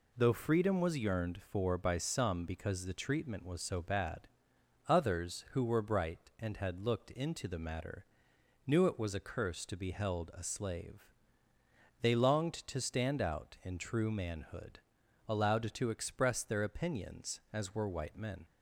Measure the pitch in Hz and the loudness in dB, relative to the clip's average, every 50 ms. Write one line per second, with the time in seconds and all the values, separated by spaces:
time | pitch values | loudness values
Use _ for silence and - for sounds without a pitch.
0 | _ _ _ 120 120 120 113 - - - 156 175 180 196 190 185 175 180 160 143 | _ _ _ 4 4 4 4 4 2 4 4 4 6 4 2 2 2 0 0 0
1 | 107 104 92 90 87 87 87 95 - - - 104 92 92 90 87 90 92 87 85 | 2 2 2 2 2 0 -4 -8 -12 -4 -2 0 2 2 0 2 2 2 2 2
2 | - - - - 127 107 90 87 85 87 90 - - 104 98 92 92 92 92 - | 0 -2 0 2 2 2 2 0 -2 -4 -6 -4 -2 -2 -2 -2 -4 -6 -6 -6
3 | - - 139 160 - 139 107 87 82 90 90 82 - - 98 87 85 - 98 101 | -2 -2 -2 -2 -2 -6 -8 -8 -8 -8 -8 -8 -4 -4 -4 -4 -2 0 0 0
4 | 92 80 80 - - - _ _ _ _ _ _ _ _ _ _ _ - 151 180 | 0 -2 -4 -8 -12 -20 _ _ _ _ _ _ _ _ _ _ _ 4 4 4
5 | 151 110 90 85 87 87 - - - - - 139 123 113 117 113 104 104 110 98 | 4 2 0 0 -2 -4 -8 -10 -12 -4 -2 -2 0 2 2 0 2 2 2 2
6 | 82 80 87 - _ - _ - 113 110 101 - 101 95 90 92 98 120 117 - | 2 0 -4 -8 _ -20 _ -8 -6 -6 -4 -4 -4 -4 -4 -2 0 0 0 -2
7 | - - - 123 131 156 165 - - 95 87 85 82 80 80 80 - - - - | -4 -12 -8 -4 -4 -4 -4 -4 -6 -6 -4 -4 -4 -4 -6 -6 -6 -8 -10 -12
8 | - _ _ _ _ _ _ _ _ _ _ _ _ - 143 170 190 180 - - | -14 _ _ _ _ _ _ _ _ _ _ _ _ 4 6 6 6 4 4 0
9 | 110 104 95 98 - - - 131 110 90 82 - - - 101 87 95 92 87 - | -2 -2 -2 -4 -6 -4 -2 -2 -2 -2 -2 -6 -8 -8 -8 -6 -6 -6 -4 -2
10 | 104 98 90 85 85 78 - 92 87 - - - 104 95 87 85 85 82 - 101 | 0 0 0 -2 -4 -6 -10 -10 -8 -6 -6 -4 -4 -4 -4 -4 -6 -10 -14 -18
11 | - - _ _ _ _ _ _ _ _ _ _ _ _ _ _ - _ _ _ | -20 -20 _ _ _ _ _ _ _ _ _ _ _ _ _ _ -20 _ _ _
12 | - 117 120 117 123 131 147 156 165 170 - - - - - 131 - - - 131 | 2 4 6 6 6 6 6 6 2 0 -4 -6 -12 -6 -6 -4 -4 -2 0 0
13 | 123 131 147 135 104 85 78 78 - - - - - 92 90 85 - - - 117 | 0 0 0 0 0 0 0 -2 -6 -10 -20 -12 -8 -6 -6 -6 -6 -2 0 0
14 | 110 110 110 104 90 85 85 78 78 - - 87 - 104 - - _ _ _ _ | 2 2 0 -2 -2 -2 -4 -6 -8 -10 -12 -12 -12 -12 -18 -20 _ _ _ _
15 | _ _ _ _ _ - 110 104 104 104 107 113 113 107 - - 131 117 110 - | _ _ _ _ _ -2 2 4 6 6 6 4 2 -2 -2 0 0 0 0 -2
16 | - - - - 131 127 117 - - - 113 104 104 104 _ - 165 175 160 104 | -6 -8 0 2 2 4 4 0 -2 0 0 2 2 0 _ -2 -2 -2 -2 -4
17 | 87 80 85 85 - - - - _ _ - 107 101 90 - 110 107 101 90 80 | -6 -8 -10 -10 -8 -10 -10 -10 _ _ -4 -4 -4 -2 -2 -2 -2 0 -2 -2
18 | 78 - - - 110 107 90 82 80 _ _ _ | -4 -4 -6 -8 -6 -6 -6 -8 -12 _ _ _